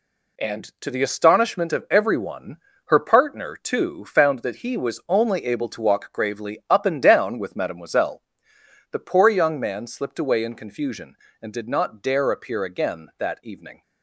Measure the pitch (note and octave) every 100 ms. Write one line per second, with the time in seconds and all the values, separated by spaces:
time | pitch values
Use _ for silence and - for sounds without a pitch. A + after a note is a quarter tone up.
0 | _ _ _ _ A2 G#2+ - _ - B2+
1 | C3 - E3 F#3+ A3+ - E3+ D3 - F#3+
2 | G#3+ D3+ F2+ C2+ C2 D3 _ _ - D#3
3 | - A#3 D4 A2 E2 - - B3+ A2+ D#2
4 | G#2 - C#3+ C3 B2+ A#2 A#3+ A#3+ B2 -
5 | - F#3+ A#3 F#3 B2 A#2+ A2+ - A2 G2+
6 | - - G#2+ G#2 G#2 G#2+ _ F#3+ G3 D3+
7 | E3 C#3+ G2 A#2+ G2 G#2+ F2+ F2 E2+ B2+
8 | D#2+ C#2 _ _ _ _ _ _ _ C3+
9 | - F#3 G#3+ G3 D#3+ D3+ A2 G2 A#2+ -
10 | C#3 - C#3 A#2 A2+ A#2 G#2+ - C#3+ G#2
11 | C#2+ _ _ _ A2 A#2+ A2 C#3+ - G#2+
12 | C3 C3+ C3 G#2 - A2 F#2+ F2+ D3 E2+
13 | D#2 _ G2 E2 A#2 F2+ D#2+ A#1+ _ _